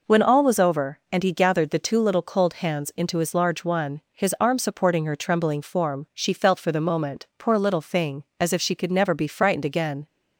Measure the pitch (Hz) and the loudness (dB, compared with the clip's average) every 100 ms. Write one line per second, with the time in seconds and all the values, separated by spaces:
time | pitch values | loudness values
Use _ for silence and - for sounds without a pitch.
0 | - 214 214 262 285 214 180 151 135 151 | 4 4 6 4 4 4 2 2 -4 -8
1 | _ 180 185 160 185 170 156 160 - 220 | _ -2 -2 2 2 2 0 -2 0 0
2 | 214 180 - 196 175 - 170 147 147 - | 2 0 -2 0 0 0 -4 -4 -6 -6
3 | 175 170 160 175 175 165 170 170 147 143 | -2 -2 0 0 0 -2 -2 -2 -2 -8
4 | _ - 190 - 226 254 - - 185 170 | _ -4 -4 0 0 0 -4 0 0 0
5 | 156 147 - 170 160 147 - 185 160 139 | -2 -4 -2 0 0 -2 -4 -2 -2 -4
6 | 151 - - 185 196 180 - 156 165 165 | -10 -6 -4 2 2 2 -2 -2 0 -2
7 | 147 139 - _ - 220 202 175 - 180 | -4 -8 -16 _ 0 0 2 -2 -2 -2
8 | 156 139 - _ 170 180 - 180 175 185 | -2 -6 -14 _ -2 -2 -2 -4 0 0
9 | 196 156 151 - 202 165 143 165 156 139 | 2 0 -4 0 0 0 -4 -4 -4 -6
10 | 151 _ _ | -12 _ _